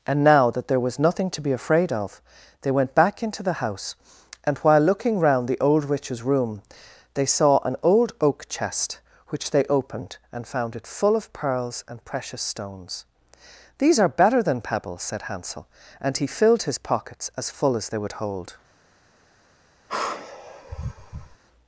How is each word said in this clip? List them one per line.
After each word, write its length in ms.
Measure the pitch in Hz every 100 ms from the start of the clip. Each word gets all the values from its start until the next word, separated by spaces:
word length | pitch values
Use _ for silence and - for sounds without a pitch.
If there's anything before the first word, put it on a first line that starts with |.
And 180 | - 147
now 260 | 147 151 123
that 160 | 123 -
there 120 | 131
was 180 | 123 120
nothing 320 | 156 180 190
to 100 | -
be 100 | 143
afraid 400 | 127 - 160 185
of, 300 | 110 98 - _ - - _
they 80 | 139
went 240 | 135 131
back 260 | - 185 -
into 220 | 220 -
the 180 | 185 160
house, 340 | 117 98 - - _ - _ -
and 140 | - 143
while 220 | 156 151
looking 380 | 156 196 247 208
round 280 | 156 131 123
the 120 | 131
old 260 | 143 156
witch's 380 | 143 143 - 120
room, 400 | 120 139 117 104 _ - - - _
they 120 | -
saw 340 | 135 - 151 139
an 160 | - 127
old 300 | 165 214 240 -
oak 280 | 151 - -
chest, 500 | - 101 - - - _ _ _
which 220 | 147 -
they 140 | 143
opened, 520 | 135 139 131 - 90 - _
and 160 | 120 117
found 280 | 135 117
it 120 | 113 -
full 280 | - 202
of 160 | 220 -
pearls 500 | - 143 127 123 - -
and 180 | 120
precious 360 | - 131 - 123
stones. 640 | - - 101 98 87 - - _ _ _ - - - _
"These 220 | 285 277
are 100 | 180
better 320 | - 196 254
than 180 | 175 123
pebbles," 440 | - 107 98 87
said 220 | - 107
Hansel; 440 | - 95 - - - _ - -
and 160 | 135 139
he 120 | 143
filled 360 | - 220 233
his 140 | - -
pockets 540 | - 117 - - - -
as 120 | -
full 280 | - 143 117
as 100 | -
they 100 | 110
would 220 | 104 -
hold. 380 | 107 98 87 - _ _ _ _ _ _ _ _ _ _ _ _ _ - - - - - - - - - - - - - - - _ _